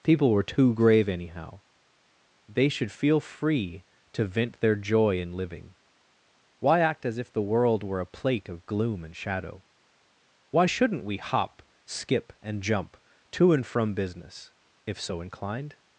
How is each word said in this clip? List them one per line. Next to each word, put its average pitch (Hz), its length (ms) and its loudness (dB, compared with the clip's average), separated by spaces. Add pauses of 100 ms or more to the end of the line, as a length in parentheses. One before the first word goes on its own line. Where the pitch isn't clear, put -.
People 151 280 4
were 101 120 4
too 127 300 4
grave, 110 340 6
anyhow. 87 540 -8 (840)
They 127 220 2
should 120 220 -4
feel 151 280 2
free 123 680 -4 (280)
to 113 120 0
vent 110 340 -4
their 110 160 2
joy 104 440 2
in 87 140 -6
living. 85 420 -10 (840)
Why 151 200 4
act 156 260 0
as 113 120 -4
if 120 140 -8
the 110 100 -2
world 110 420 2
were 95 160 -4
a 92 60 -4
plate 123 440 -4
of 85 160 -12
gloom 107 380 -2
and 80 120 -16
shadow? 92 480 -8 (840)
Why 170 160 4
shouldn't 208 400 0
we 101 140 -4
hop, - 440 -4 (240)
skip, - 560 -4
and 104 200 -6
jump 98 360 -2 (340)
to 175 200 4
and 135 140 2
from 110 280 0
business, 92 600 -8 (320)
if 104 140 -8
so 85 220 -6
inclined? 107 540 -8 (220)